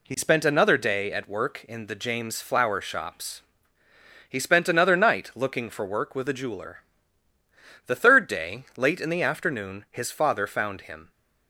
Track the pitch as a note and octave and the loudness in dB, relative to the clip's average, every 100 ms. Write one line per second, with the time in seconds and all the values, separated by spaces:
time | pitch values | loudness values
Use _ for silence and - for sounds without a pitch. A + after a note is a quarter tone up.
0 | _ C3 - D#3 D3 D3 G#3 C#3 A#2 G2+ | _ -6 2 4 4 4 4 4 2 -2
1 | G2+ F#2 - G2+ C3+ - - A#2 G#2+ G#2 | -2 -6 -6 -4 -4 -6 -14 -12 -10 -8
2 | B2 A#2 A2+ - - B2 A#2 F#2+ - F2 | -6 -6 -6 -10 -2 0 2 0 -4 -8
3 | E2 - - - _ _ _ _ _ _ | -8 -10 -14 -14 _ _ _ _ _ _
4 | - - _ C3 - F3 F3 E3+ F#3 F3+ | -20 -20 _ -8 2 2 4 4 4 6
5 | A3 G2+ - A#2 C3 C3+ A2+ - G2+ G#2 | 4 2 -6 -6 -4 -4 -8 -8 -4 -4
6 | C#3+ C3+ C3 B2+ C3 F#2+ E2 F2 _ _ | -4 -6 -6 -6 -6 -8 -12 -18 _ _
7 | _ _ _ _ _ _ - - - B2 | _ _ _ _ _ _ -20 -20 -8 4
8 | A#3 C4 F#3+ F2+ E2 A2 - - C3 F3+ | 6 6 4 -6 -6 -10 -14 0 0 0
9 | D#3 F3 C3 B2 F3 B2 F#2+ G2 - - | -4 -2 -2 -2 -4 -4 -8 -12 -14 -10
10 | A#2+ - D3+ G2+ G2+ - G#2+ G2 - D#2+ | -8 0 0 0 -4 -4 -6 -8 -14 -18
11 | D#2 _ _ _ | -18 _ _ _